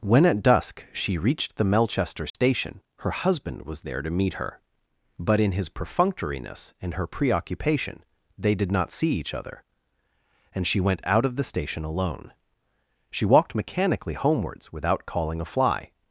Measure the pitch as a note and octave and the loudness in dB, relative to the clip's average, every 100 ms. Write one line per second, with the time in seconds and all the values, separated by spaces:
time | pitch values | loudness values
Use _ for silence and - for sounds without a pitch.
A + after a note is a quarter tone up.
0 | G2 B2 F3 G#2+ B2+ A2+ - - - - | 6 6 6 4 6 4 2 -8 -10 -6
1 | - F2 F#2+ D3+ - - G2+ G#2 A#2 - | -2 0 0 0 -4 0 4 4 4 0
2 | F2+ - D#2 - B2+ B2+ - - _ _ | -4 -4 -8 0 0 2 -4 -10 _ _
3 | G2 - F3 E3+ - A1+ D2 D#2 D2 C2 | -4 0 0 0 -4 -8 -8 -8 -6 -4
4 | D2+ F2 G2 - A1+ - _ _ _ _ | -2 0 0 -2 -8 -10 _ _ _ _
5 | _ - F2 G#2+ G#2 F#2 F2 - E2 - | _ -6 0 2 2 0 -4 -6 -6 0
6 | F#3+ - D2+ C2+ G#1+ - - _ F2+ E2+ | 0 0 -6 -6 -6 -6 -8 _ -6 -4
7 | F2 - C#3 F#2 - F2+ D3+ D#3 - - | -6 -2 0 0 -2 -4 -2 -2 -4 -10
8 | _ _ _ - G#2 G2 F#2+ G2 F2 - | _ _ _ -2 0 0 0 0 0 0
9 | D#3+ G2+ D2 A#1+ G1+ - _ _ _ _ | 2 0 -4 -8 -10 -16 _ _ _ _
10 | _ _ _ _ _ G2 F2+ G2+ F#2+ F#2 | _ _ _ _ _ -2 0 2 2 0
11 | - G#2 B2+ B2 - F2+ D2 - D#2 E2 | 2 2 2 -2 -2 -2 -4 -6 -4 -2
12 | F2+ C2 - _ _ _ _ _ _ _ | -2 -4 -12 _ _ _ _ _ _ _
13 | _ - G2 C#3 - A2 - - F#3+ A2+ | _ -2 6 6 6 -4 -4 -2 0 0
14 | - C#2+ D3 D#3 D#2 - - D#2+ E2 F#2+ | -4 -2 0 0 -2 -8 -12 -4 0 0
15 | - F2 D#2+ D#2+ E2 B2+ B2+ A#1 - _ | -2 -4 -2 -4 -4 0 2 0 -6 _
16 | _ | _